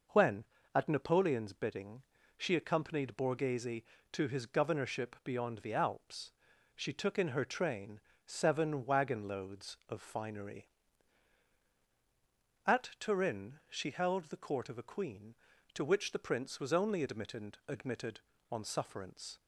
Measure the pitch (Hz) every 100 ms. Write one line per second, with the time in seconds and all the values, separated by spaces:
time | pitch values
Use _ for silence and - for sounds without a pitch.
0 | _ 208 165 101 - _ _ 139 151 147
1 | - 170 190 123 107 - 117 98 98 117
2 | _ _ _ _ - 165 - 160 - 156
3 | 131 - 131 127 131 123 120 117 - -
4 | _ - 143 131 117 156 147 156 123 -
5 | 120 - - 123 120 110 110 120 151 -
6 | _ - - _ _ _ _ - - -
7 | 202 196 175 135 120 - 175 110 101 104
8 | _ _ - - 165 143 156 147 120 139
9 | 139 117 101 98 95 98 - - - 110
10 | - 113 110 104 101 107 - _ _ _
11 | _ _ _ _ _ _ _ _ _ _
12 | _ _ _ _ _ _ - 247 - -
13 | - 196 185 104 98 147 _ - 151 -
14 | 180 185 156 - - 139 - 120 - -
15 | 175 98 104 - _ _ _ - 160 202
16 | - - - 131 135 - 135 165 214 190
17 | 131 104 101 120 104 - - 123 135 117
18 | 113 107 _ _ _ 117 104 - 127 104
19 | 95 - - -